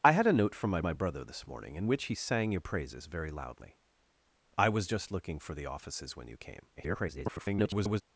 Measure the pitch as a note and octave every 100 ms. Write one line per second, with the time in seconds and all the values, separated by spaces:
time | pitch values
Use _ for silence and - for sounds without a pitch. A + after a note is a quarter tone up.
0 | D3 E3 A3+ C#3 G#2 - A2 F2+ E2+ D2+
1 | F#2 C#2+ A#1+ - - A#1+ G#1 D2+ G#2+ C3+
2 | - G#2+ - A#2 A2 F#2+ - F2+ C2+ B1+
3 | C#2+ E2 D#2 D2+ B1+ B1 G1+ _ _ _
4 | _ _ _ _ _ - G#2+ G#2+ F#2+ G#2+
5 | - F#2+ - D#2 - D2+ C#2 D2 - -
6 | C#2 - A#1+ A1+ - - _ - - F#2
7 | F#2+ - - - - G2+ G#2 G2+ G2+ G#2
8 | _